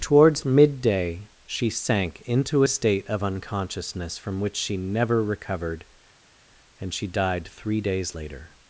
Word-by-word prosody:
Towards 155 Hz, 0 st, +7 dB
midday 115 Hz, -, +3 dB, 0.2 s
she 115 Hz, -, -1 dB
sank 95 Hz, -5 st, -1 dB
into 135 Hz, +3 st, +2 dB
a 135 Hz, -, +7 dB
state 110 Hz, -8 st, +1 dB
of 105 Hz, -1 st, -2 dB
unconsciousness 95 Hz, -3 st, -5 dB
from 95 Hz, -1 st, -7 dB
which 105 Hz, 0 st, -3 dB
she 100 Hz, -, -2 dB
never 110 Hz, +4 st, 0 dB
recovered, 90 Hz, -5 st, -5 dB, 0.9 s
and 95 Hz, -2 st, -8 dB
she 105 Hz, -, -3 dB
died 90 Hz, -2 st, -1 dB
three 110 Hz, 0 st, -4 dB
days 95 Hz, -4 st, -2 dB
later. 75 Hz, -4 st, -13 dB
100 Hz, 140 wpm, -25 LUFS, 90-120 Hz, 0.9 s, Towards